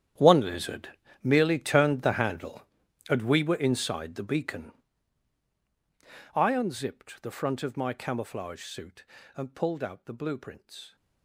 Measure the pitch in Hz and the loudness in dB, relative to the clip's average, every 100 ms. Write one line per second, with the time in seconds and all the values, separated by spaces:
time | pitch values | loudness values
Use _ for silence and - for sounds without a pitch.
0 | _ _ 147 170 98 87 - - - - | _ _ 8 8 4 -6 -6 -10 -14 -20
1 | _ - 123 147 160 165 - 147 147 135 | _ -6 2 4 4 0 4 4 4 2
2 | 127 107 110 87 85 - _ _ _ _ | 0 2 0 -2 -10 -14 _ _ _ _
3 | - 139 110 151 151 170 135 123 - 85 | -2 -2 2 2 2 0 2 0 -2 -6
4 | 82 85 104 151 147 90 80 _ _ _ | -8 -10 -4 -4 -4 -12 -14 _ _ _
5 | _ _ _ _ _ _ _ _ _ _ | _ _ _ _ _ _ _ _ _ _
6 | - - - 156 185 262 214 120 127 - | -20 -20 -6 2 2 2 -2 -4 -8 -8
7 | - - 117 - 139 131 139 139 127 123 | -20 -14 -12 -4 -4 -2 -6 -4 -6 -4
8 | - 120 107 110 87 85 - - 82 - | -6 -6 -6 -8 -10 -12 -12 -14 -14 -20
9 | _ - - - 135 - 170 160 113 95 | _ -20 -18 -12 -12 -4 -4 -4 -8 -10
10 | - 120 151 135 - 78 _ - - _ | -16 -8 -8 -8 -12 -20 _ -20 -20 _
11 | _ _ | _ _